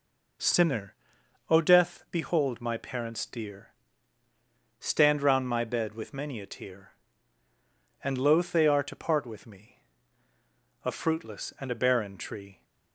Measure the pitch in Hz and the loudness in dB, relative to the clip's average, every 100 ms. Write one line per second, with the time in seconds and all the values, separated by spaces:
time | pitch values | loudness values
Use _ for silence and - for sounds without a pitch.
0 | _ _ _ _ - - 170 117 98 _ | _ _ _ _ 0 2 2 2 -6 _
1 | _ _ _ _ _ 165 160 180 170 - | _ _ _ _ _ 2 6 6 6 -8
2 | _ 170 143 165 139 117 120 117 - 123 | _ -6 0 0 0 -2 -4 -4 -6 -6
3 | 117 113 - 117 104 98 - _ _ _ | -6 -8 -8 -6 -8 -10 -18 _ _ _
4 | _ _ _ _ _ _ _ _ - - | _ _ _ _ _ _ _ _ -6 4
5 | 147 147 143 135 127 120 113 117 110 110 | 4 4 2 2 2 -2 0 -2 -2 -6
6 | 107 139 147 117 98 - 101 98 98 _ | -8 -8 -6 -8 -10 -12 -12 -12 -20 _
7 | _ _ _ _ _ _ _ _ _ _ | _ _ _ _ _ _ _ _ _ _
8 | 135 131 139 160 175 170 151 143 139 - | -4 2 4 4 4 2 4 2 -2 -8
9 | - 151 127 110 113 98 104 _ _ _ | 0 0 0 -12 -12 -18 -20 _ _ _
10 | _ _ _ _ _ _ _ _ 127 - | _ _ _ _ _ _ _ _ -6 -2
11 | 165 160 113 101 - - 131 117 127 127 | -2 -2 -4 -10 -12 -10 -6 0 2 2
12 | 101 98 - 110 98 98 _ _ _ | 0 -10 -10 -10 -10 -18 _ _ _